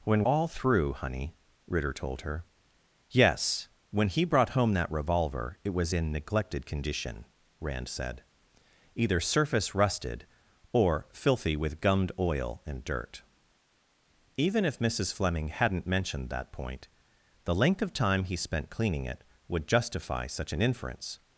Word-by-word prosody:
"When 105 -1 +4
all 155 +9 +4
through, 110 - +2
honey," 65 +5 -7 0.3
Ritter - - -1
told 65 -1 -6
her. 75 +3 -6 0.7
"Yes. - - +5 0.2
When 105 0 +3
he 165 - +2
brought 135 -9 +5
home 120 -5 +4
that 85 -4 0
revolver, 80 -3 -1
it 100 -2 -3
was 90 -1 0
in 80 -3 0
neglected 90 +7 -2
condition," 75 0 -5 0.3
Rand 65 -4 -5
said. 60 -1 -6 0.7
"Either 100 -7 +2
surface 115 - +3
rusted, 100 -1 +1 0.5
or - - +4
filthy 75 -2 +1
with 80 0 -4
gummed 95 -2 +3
oil 75 -9 -1
and 65 -5 -8
dirt. - - -6 1.1
Even 195 +9 +3
if 140 -7 -1
Missus 115 -6 +1
Fleming 85 -8 -1
hadn't 95 -2 +1
mentioned 90 -9 -1
that 60 - -6
point, 65 0 -10 0.6
the 85 - 0
length 180 - +4
of 195 -6 0
time 95 -1 +2
he 90 -2 -4
spent 80 -3 -3
cleaning 90 -12 -1
it 65 0 -8 0.3
would 85 -3 -3
justify 120 - +1
such - - -5
an - - -2
inference. 115 - -2
90 Hz, 145 wpm, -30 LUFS, 75-110 Hz, 1.1 s, Yes